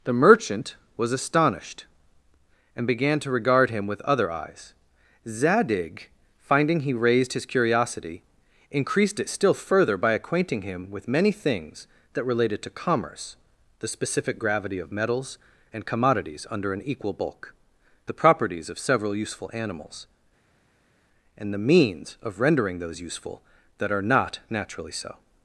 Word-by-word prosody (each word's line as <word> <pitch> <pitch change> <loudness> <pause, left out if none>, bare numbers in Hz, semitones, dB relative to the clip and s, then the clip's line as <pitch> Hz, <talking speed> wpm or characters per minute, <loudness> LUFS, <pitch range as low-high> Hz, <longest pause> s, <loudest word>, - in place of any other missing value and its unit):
The 125 - -2
merchant 120 - +6 0.2
was 120 +1 -2
astonished, 155 +4 0 0.9
and 120 - -5
began 140 +5 +1
to 140 -1 -7
regard 125 +1 +4
him 105 -3 -5
with 105 0 -6
other 140 -11 +1
eyes. 85 - -11 0.6
Zadig, 135 - 0 0.3
finding 150 +3 +3
he 140 -1 -2
raised 120 +2 +3
his - - -4
curiosity, 115 -8 0 0.5
increased 195 +9 +1
it - - -3
still 195 - +3
further 190 -2 +2
by 115 -2 +3
acquainting 170 - -2
him 90 -1 -10
with 100 -1 -11
many 165 - +3
things 140 - -5 0.3
that - - -3
related 115 -4 0
to - - -9
commerce, - - -4 0.4
the - - -7
specific - - -3
gravity 105 -3 -2
of - - -9
metals, 120 +6 -3 0.3
and 110 -2 -10
commodities 120 - 0
under 100 -3 -4
an 95 - -5
equal 110 -8 -5
bulk; 85 - -9 0.5
the - - -9
properties 85 -2 +3
of 85 - -11
several 105 -7 0
useful 105 +1 -7
animals; 105 -9 -9 1.3
and 105 -1 -7
the 105 +5 -4
means 150 - +4
of 110 -4 -9
rendering 115 - +2
those 85 -1 -9
useful 85 -2 -10 0.4
that - - -3
are 100 -1 -1
not - - +2
naturally - - -7
so. - - -8
115 Hz, 145 wpm, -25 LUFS, 100-135 Hz, 1.3 s, merchant